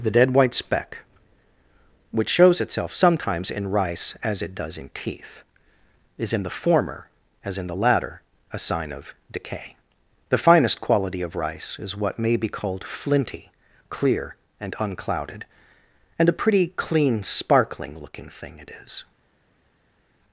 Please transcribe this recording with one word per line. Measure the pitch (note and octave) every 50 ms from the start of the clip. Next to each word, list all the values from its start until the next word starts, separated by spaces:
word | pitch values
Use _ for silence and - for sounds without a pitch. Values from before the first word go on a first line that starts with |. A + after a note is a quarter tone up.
The | A#2+ A2
dead | G2 A#2 B2+ C3 B2+
white | C3+ C3 B2 -
speck, | - - - G#2+ - - _ - - - _ _ _ _ _ _ _ _ _ _ _ _ _ _ _ _ _ _ _ _ _
which | - A2+ A2 -
shows | - - F3+ F#3 F3 -
itself | A2 - - A2+ F2 E2 -
sometimes | - - F3 F3 D#3+ - - F2+ E2 - -
in | - - G2+ G2
rice | G2 G#2 F#2+ F2 F2 - - - - - -
as | A2+ G#2 F2+
it | G2+ F2 F#2
does | - E2+ D#2+ D#2+
in | D#2+ C#2 C#2 _
teeth, | - - A2+ - - - - - - - _ _ _ _ _ _ _ _ _ _ _ _ _ _
is | - - - -
in | G#2
the | F#2+ F2+
former, | - - - E3+ E3+ C#3+ G2 D2 C#2 - - _ _ _ _ _ _ _ -
as | G2+ F#2 F#2+
in | F2+
the | F2 E2+
latter, | F#2 A2 B2 A#2 F2+ C#2+ - E2 - _ _ _ _ _ _
a | -
sign | G2+ - - F#2 E2 D#2+ D2+
of | C#2+ C#2+ C#2+ - - _ _ _
decay; | - - - - - - - - - _ _ _ _ _ _ _ _ _ _ _
the | B2+ -
finest | - E3+ F3 E3+ B2+ G#2 - -
quality | - - A#2 G#2 F#2+ F#2 F2 F2+
of | F2+ E2+ E2
rice | F2+ D#2+ D#2 D#2+ F2 - - - -
is | - G2 F#2
what | G2+ G#2 G2 -
may | - A2+ A2+ A#2+
be | A2 A2 G#2
called | - - - G2+ F#2 F#2+ -
flinty, | - - - - C#3 C#3+ C#3+ C3 - - - - _ _ _ _ _ _ _ _ _
clear | - - C#3+ C#3 A2+ - C#2 E2+ - _ _ _ _ _
and | G#2 G2 - -
unclouded, | A2 G2+ F#2+ - - - F2+ D#2 D2 - - G#2+ - _ _ _ _ _ _ _ _ _ _ _ _ _ _
and | - E3+
a | E3 E3+ -
pretty | - A3 G#3 G3 F3+ -
clean | _ - - - D#3+ D#3+ D3+ C3+ A#2 G#2+
sparkling | G2 - - - - - D3 C3 A2+ - - - D#2 C#2 D2 D#2+
looking | D2 - - - - -
thing | - - - D2 D#2
it | D2+ - - - - -
is. | - - - - _ _ _ _ _ _ _ _ _ _ _ _ _ _ _ _ _ _ _ _ _ _ _ _ _